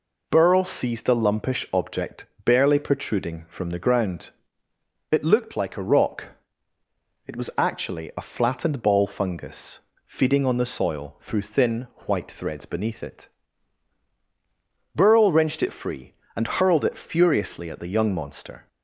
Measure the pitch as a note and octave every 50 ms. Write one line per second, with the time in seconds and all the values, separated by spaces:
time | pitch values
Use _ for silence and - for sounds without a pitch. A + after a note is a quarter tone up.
0 | _ _ _ _ _ _ - D#3+ E3 F3 F#3 F#3 F#3 F#3 - - - B2 A#2 A2
1 | - - B2 A#2 A2 G#2 G#2 G#2+ - - B2+ - - - - F#2 E2+ - - F#2
2 | F2 - - - - _ _ _ _ - A#2+ B2+ C#3 C#3+ D3 C#3+ C#3+ - C#3 -
3 | - - A2 F#2+ E2 E2+ E2 E2 D#2+ _ - - F#2 E2+ F2 F2 - B2 B2 B2
4 | A2+ F#2+ F2 E2 - - _ _ _ _ _ _ _ _ _ _ _ _ _ _
5 | _ _ D#3 D#3 D3 D#3+ G3 B3 - - - - G2 F#2 - A2 F#2 G2 C3+ C#3
6 | G2+ - - - - - - _ _ _ _ _ _ _ _ _ _ _ _ _
7 | _ _ _ _ _ - A#2 A#2 B2 B2+ - - D#3 F3+ - - - - F#2 E2
8 | D#2+ D#2+ - - - - - - A#2 A#2+ C3+ - - D#3+ C#3+ B2 - G#2+ G2+ G2+
9 | G2+ - - - G2+ F#2 F2 E2 - C#2 - - - - - - _ _ _ _
10 | _ _ - - C#3 B2 C3+ C#3+ C#3 C3 B2 B2 B2 - - - G2 E2+ D#2 C#2+
11 | C#2+ D2 - _ - - - G#2 G2 - - - B2+ A#2 A2+ A2+ B2+ - _ -
12 | - - G2+ F#2 E2+ - - - F#2 E2 D#2 D2 - - - E2+ G2 A#2 A2 -
13 | - C2+ - - - _ _ _ _ _ _ _ _ _ _ _ _ _ _ _
14 | _ _ _ _ _ _ _ _ _ _ _ _ _ _ _ _ _ _ _ -
15 | F#3 G#3+ A3 A3+ A3 G3 D3+ D#3+ D#3+ D#3 - - - - - - - F#2+ D#2 C2+
16 | C2 - _ _ _ _ _ - - - - - F#3 F#3+ F3 D3 A2 - - -
17 | - - - E3 F3 F3 D3 G#2+ F#2+ - - - F2 E2 D2+ - F2 F2+ F#2 A2
18 | A2 G#2+ F#2+ E2 D2 C#2+ - - - - A#1 A#1+ _ _ _ _